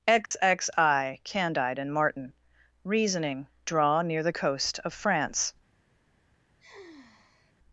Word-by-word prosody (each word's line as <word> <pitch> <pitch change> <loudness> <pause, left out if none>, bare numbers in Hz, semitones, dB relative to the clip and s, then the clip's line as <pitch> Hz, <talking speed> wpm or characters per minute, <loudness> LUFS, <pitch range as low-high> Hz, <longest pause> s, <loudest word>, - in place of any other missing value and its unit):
X 225 0 +4
X 185 -1 +4
I 140 -5 +3
CANDIDE 165 -9 -1
AND 140 +1 -6
MARTIN, 150 -4 -1 0.5
REASONING, 175 -10 -1 0.2
DRAW 155 0 +3
NEAR 160 -2 -2
THE 170 +1 0
COAST 135 -4 -1
OF - - -7
FRANCE. - - 0
155 Hz, 100 wpm, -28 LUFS, 140-180 Hz, 0.5 s, X